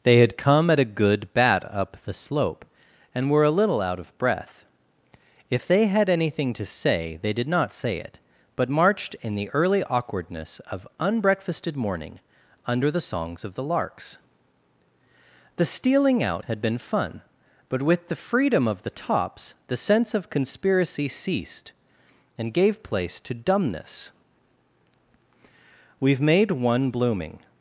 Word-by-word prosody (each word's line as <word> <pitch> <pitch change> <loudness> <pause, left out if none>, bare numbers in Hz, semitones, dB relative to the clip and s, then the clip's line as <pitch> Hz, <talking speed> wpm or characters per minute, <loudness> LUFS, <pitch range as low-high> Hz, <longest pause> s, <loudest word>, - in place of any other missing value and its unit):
They 120 -1 +8
had 120 -1 +6
come 150 +4 +5
at 155 -3 +6
a 135 - +6
good 105 -1 +1
bat 125 +1 +5
up 100 -1 -4
the - - -7
slope - - -3 0.5
and 125 +2 -1
were 150 +1 +5
a 150 - +5
little 200 - +2
out 90 -1 -3
of 90 - -16
breath; - - -2 0.9
if 125 - -1
they 190 +5 +5
had 210 -1 +3
anything 155 -7 +1
to 110 -3 -7
say 80 -3 -1
they 105 +1 -1
did 120 +3 -3
not 175 -1 +1
say - - -3
it, - - -13 0.4
but 125 - +1
marched 175 +9 +2
in 110 -3 -5
the 100 0 -5
early 185 +6 +3
awkwardness 90 - -5
of 95 +3 -9
unbreakfasted 195 -4 0
morning 95 - -5 0.5
under 125 +4 +1
the 175 +3 -1
songs 85 - -6
of 100 - -10
the 130 - -7
larks. 165 +6 -3 1.4
The - - +3
stealing 265 -2 +3
out - - -3
had 115 -4 -6
been 115 0 0
fun, - - -4 0.5
but 130 0 -2
with 175 +4 +2
the - - -4
freedom 240 - +2
of 105 -4 -3
the - - -6
tops - - -3
the 125 - -3
sense 215 - +2
of 210 -5 -2
conspiracy 150 +1 0
ceased, - - -4 0.7
and 115 0 -6
gave 210 +4 +3
place 90 -2 -4
to - - -7
dumbness. 120 - -2 1.9
"We've 135 0 +3
made 175 +8 +5
one 125 -1 +1
blooming 120 -10 -2
135 Hz, 150 wpm, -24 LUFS, 110-180 Hz, 1.9 s, They